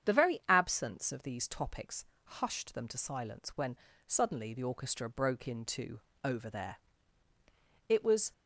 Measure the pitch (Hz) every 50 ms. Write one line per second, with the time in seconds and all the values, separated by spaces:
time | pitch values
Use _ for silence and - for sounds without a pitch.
0 | _ 214 202 269 311 359 320 - _ - 190 180 180 - - - 139 117 92 -
1 | - - 139 131 - 135 123 123 - - - - 143 - - - - - - -
2 | - - _ _ _ - - - 254 233 - - - - - 120 117 113 - 127
3 | - - 139 127 120 107 107 - - - - - 143 127 123 _ - - - _
4 | _ - - - 240 - - 120 110 110 113 127 127 123 127 - - 127 - -
5 | 123 113 - - 135 131 131 120 - 131 120 113 117 - - - 120 117 117 110
6 | _ _ _ _ - 139 127 113 120 113 - 120 95 95 90 - _ _ _ _
7 | _ _ _ _ _ _ _ _ _ - _ _ _ _ _ _ _ - 220 214
8 | - 226 220 220 - - - _ _